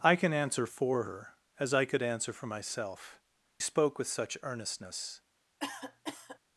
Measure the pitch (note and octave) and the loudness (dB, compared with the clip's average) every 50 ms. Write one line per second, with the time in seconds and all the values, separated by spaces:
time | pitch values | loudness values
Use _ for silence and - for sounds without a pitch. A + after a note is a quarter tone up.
0 | - D#3+ F3+ F3 F#3+ E3+ D#3 D3 D3 C3+ - - A#2+ - - - C#3 B2+ C3 B2 | 8 8 6 8 4 2 4 2 2 2 2 0 0 -2 0 -2 0 2 2 2
1 | A2 G2 F#2 G2 A2+ - - _ _ _ _ - C#3+ B2+ C#3 C3+ C3+ B2+ - C3+ | 0 -2 -6 -10 -12 -16 -20 _ _ _ _ -4 0 4 4 4 4 4 2 0
2 | B2 A#2+ A#2 A2+ - - A2+ - - A2+ G#2+ G#2+ G2+ - - B2+ A2 G2 F#2 - | 2 0 0 -2 -4 -6 -6 -8 -8 -8 -8 -6 -6 -6 -6 -4 -6 -6 -8 -10
3 | - - - - _ _ _ _ _ _ _ _ - - - D#3+ D3+ C#3+ - - | -14 -18 -20 -20 _ _ _ _ _ _ _ _ -6 0 4 6 4 6 4 0
4 | A#2+ - - - A2+ - - - - C#3+ B2 A#2 G#2+ - - - G2 F#2 - - | -4 -4 -2 -4 -4 -4 -6 -8 -6 -6 -6 -6 -6 -6 -8 -8 -10 -10 -10 -10
5 | - - - - _ _ _ _ _ _ _ _ - - - - - - - _ | -10 -10 -12 -16 _ _ _ _ _ _ _ _ -8 -8 -8 -10 -12 -14 -16 _
6 | _ D#4 - - - - B3+ - _ _ _ | _ -12 -12 -12 -16 -18 -20 -20 _ _ _